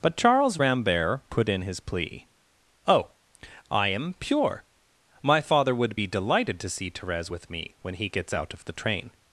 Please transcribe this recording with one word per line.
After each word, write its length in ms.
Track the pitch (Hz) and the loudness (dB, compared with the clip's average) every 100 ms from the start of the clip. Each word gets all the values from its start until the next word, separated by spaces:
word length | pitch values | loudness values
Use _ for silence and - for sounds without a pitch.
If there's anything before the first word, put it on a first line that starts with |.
But 160 | 165 - | 0 4
Charles 400 | 240 262 277 165 | 4 6 2 2
Rambert 720 | 135 127 104 85 82 131 _ | 2 2 2 2 2 -2 _
put 180 | - 110 | 0 2
in 140 | 95 | 2
his 180 | 92 90 | -2 -8
plea. 480 | - 90 85 - - _ _ _ _ _ - | -6 -4 -4 -8 -18 _ _ _ _ _ 2
"Oh, 240 | 95 - _ _ _ - - _ | 2 2 _ _ _ -20 -20 _
I 180 | 104 101 | 0 0
am 260 | 98 165 - | -2 -4 -8
pure 440 | - - 240 98 _ _ _ _ _ _ | -2 0 0 -4 _ _ _ _ _ _
my 180 | 139 151 | 2 2
father 340 | - 151 131 | 4 4 4
would 220 | 123 120 | 2 0
be 120 | 107 101 | 0 -2
delighted 540 | 101 101 190 233 92 | -2 0 0 0 -4
to 80 | 95 | -6
see 220 | - 92 | -6 -8
Thérèse 400 | - 90 85 85 | -8 -4 -4 -4
with 220 | 87 - | -10 -8
me 260 | 82 - _ | -10 -10 _
when 120 | 92 | -10
he 160 | 90 104 | -6 -4
gets 240 | 95 87 | -4 -2
out 200 | 90 78 | -4 -4
of 120 | - - | -10 -12
the 60 | |
train." 400 | - - 101 - _ _ | -6 -4 -4 -6 _ _